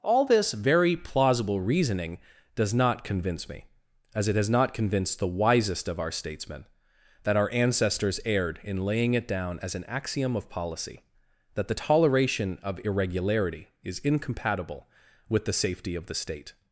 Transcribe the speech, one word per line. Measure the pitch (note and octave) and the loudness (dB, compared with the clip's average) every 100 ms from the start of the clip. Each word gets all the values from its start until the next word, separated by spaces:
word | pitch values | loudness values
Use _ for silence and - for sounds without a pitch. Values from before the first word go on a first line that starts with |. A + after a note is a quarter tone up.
All | G3 B3 | 4 4
this | C#4 A3+ G3+ | 6 4 4
very | G#2+ A2 E3 F3 | 0 4 4 4
plausible | E3 - C3+ C3+ B2 G#2 G2+ | 0 0 4 4 4 2 0
reasoning | F#2 E3+ C#3+ F#2+ E2 E2+ - - _ | 2 2 2 0 -4 -8 -16 -20 _
does | - G#2 | -2 2
not | A#2+ B2+ - | 4 2 2
convince | - G2 F2+ E2 - | -2 -2 -2 -4 -8
me, | C#2+ - _ _ _ _ | -14 -16 _ _ _ _
as | G#2+ G#2 | -2 0
it | |
has | G#2 G#2 | 2 2
not | A#2+ C3 | 2 2
convinced | - G#2+ G2 F#2 - | 0 0 0 0 -2
the | F#2+ | -2
wisest | F2+ G#2+ B2 G#2 F2 - | 2 4 4 2 -4 -6
of | F2 | -4
our | E2 | -6
Statesmen, | - D#2+ D#2 - D2 - _ _ _ _ _ | -6 -10 -10 -12 -14 -16 _ _ _ _ _
that | G#2 G#2 | 0 2
our | G#2 | 2
ancestors | A#2+ A#2+ A#2+ G#2+ - G#2 - | 2 2 2 0 0 -2 -2
erred | A2+ G2+ F2 D#2 | -2 0 -2 -6
in | G#2 F#2+ | -6 -4
laying | F#2+ A2+ A#2+ | -2 0 2
it | A#2+ A#2+ | 0 -2
down | F#2+ F2+ E2+ | -4 -4 -6
as | F#2 | -8
an | F#2+ | -8
axiom | F2+ B2 - C#3+ C3 | -8 -8 -6 -4 -2
of | A2+ - | -2 -4
policy | F#2 E2+ E2 - - _ _ _ _ _ | -8 -6 -8 -10 -14 _ _ _ _ _
that | - G2 | -6 -4
the | |
toleration | A2+ - D#3 D#3+ C3 C3+ - G2 F#2 | -4 2 4 6 4 2 0 -4 -4
of | G2 F2+ | -8 -4
Irregularity | G#2 G2 F#2+ F2+ F#2+ A2 F#2 D#2+ - _ | -2 0 0 0 0 0 0 -4 -16 _
is | - F2+ | -10 -4
incompatible | C#3+ D3 - A#2 A2+ G2 E2 C2+ _ _ _ _ _ | 0 0 -2 -4 -2 -2 -4 -10 _ _ _ _ _
with | G#2+ | 0
the | - | 0
safety | - G2 F2+ - | -2 -2 -4 -6
of | F2 | -6
the | - | -6
State. | E2+ - D#2 - _ _ | -10 -8 -10 -12 _ _